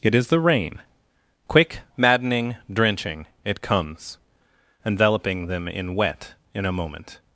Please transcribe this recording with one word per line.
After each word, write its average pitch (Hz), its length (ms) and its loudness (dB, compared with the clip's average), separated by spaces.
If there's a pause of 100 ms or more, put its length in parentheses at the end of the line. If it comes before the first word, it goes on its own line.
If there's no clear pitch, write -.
It 110 140 4
is 123 140 2
the 165 100 4
rain. 143 400 0 (680)
Quick, - 340 4 (140)
maddening, 123 600 2 (180)
drenching, 95 540 0 (180)
it 101 160 -4
comes; 82 560 -2 (680)
enveloping 101 640 0
them 87 220 -6
in 90 260 -8
wet 98 400 -4 (220)
in 98 100 -4
a 95 60 -2
moment. 80 500 -8 (140)